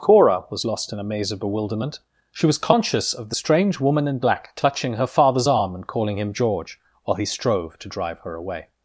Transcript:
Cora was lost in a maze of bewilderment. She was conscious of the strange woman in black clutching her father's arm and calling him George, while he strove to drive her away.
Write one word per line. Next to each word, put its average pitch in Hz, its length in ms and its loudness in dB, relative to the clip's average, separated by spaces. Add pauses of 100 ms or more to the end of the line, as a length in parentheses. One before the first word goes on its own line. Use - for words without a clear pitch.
Cora 139 480 6
was - 160 -6
lost 110 300 -4
in 104 60 -8
a 101 40 -6
maze 104 300 -2
of 95 80 -8
bewilderment. 107 580 -4 (320)
She - 160 0
was 151 100 4
conscious - 560 0
of 110 160 -10
the - 60 -8
strange 175 460 0
woman 143 280 2
in 135 120 -2
black 117 360 -2
clutching 135 380 -2
her 117 140 -2
father's 131 420 4
arm 104 260 2
and 90 140 -12
calling 107 300 -2
him 101 160 -4
George, 101 440 -2 (280)
while 98 100 0
he 104 100 -4
strove 92 520 -2
to - 100 -16
drive 85 320 -6
her 85 140 -12
away. 85 340 -10 (160)